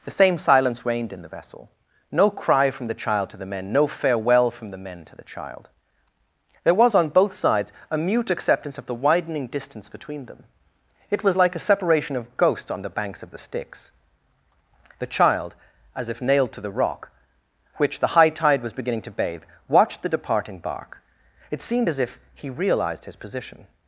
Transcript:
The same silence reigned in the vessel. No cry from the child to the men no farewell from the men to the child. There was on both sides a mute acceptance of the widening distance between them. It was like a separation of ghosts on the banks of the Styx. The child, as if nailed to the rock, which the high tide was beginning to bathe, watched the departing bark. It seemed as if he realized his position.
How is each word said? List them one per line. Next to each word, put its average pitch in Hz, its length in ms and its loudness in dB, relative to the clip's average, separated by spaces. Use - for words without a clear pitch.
The - 80 -10
same 185 280 4
silence 131 460 2
reigned 117 280 -2
in 90 80 -12
the 82 140 -14
vessel. - 340 -16
No 180 180 4
cry 139 420 2
from 127 160 -8
the 110 100 -6
child 104 320 -2
to - 80 -18
the 95 80 -8
men 95 260 -8
no 143 160 4
farewell 123 640 2
from 110 220 -10
the 95 60 -12
men 90 280 -12
to - 100 -20
the - 80 -18
child. - 460 -12
There 175 140 4
was 226 180 4
on 165 140 4
both 190 240 4
sides 107 380 0
a 156 60 -2
mute 220 340 -2
acceptance - 460 0
of 135 100 -12
the 120 120 -6
widening 156 480 0
distance 127 420 -10
between 147 360 -12
them. - 180 -18
It 196 140 -2
was 185 140 4
like 180 180 4
a - 140 -4
separation 165 460 2
of 117 220 -6
ghosts 156 340 2
on 98 100 -4
the 98 80 -6
banks 101 320 -6
of 87 100 -14
the - 60 -14
Styx. - 540 -12
The 123 80 -6
child, 101 480 2
as 120 140 -6
if 117 120 -6
nailed 131 320 2
to 113 80 -12
the 101 100 -6
rock, 104 400 -4
which 143 220 0
the - 140 0
high 160 160 8
tide 151 320 2
was 117 120 -6
beginning 117 300 -4
to 107 80 -12
bathe, 87 320 -4
watched 170 340 4
the 165 140 -2
departing 107 440 -4
bark. - 420 -10
It 147 100 -6
seemed 240 280 0
as 139 120 -2
if 127 200 -4
he - 160 -12
realized 123 540 -2
his - 140 -14
position. 110 520 -12